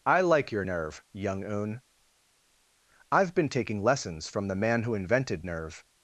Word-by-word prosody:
"I 175 - +7
like 165 -7 +4
your 100 -4 -1
nerve, 85 -4 -5
young 100 -1 -4
un." 105 +3 -5 1.3
"I've 190 -3 +5
been 165 -6 +3
taking 115 -6 -2
lessons 90 - +1
from 105 -2 -3
the 95 - -2
man 115 +3 +2
who 120 0 -2
invented 105 -2 0
nerve." 80 -3 -8
105 Hz, 160 wpm, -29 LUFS, 95-125 Hz, 1.3 s, I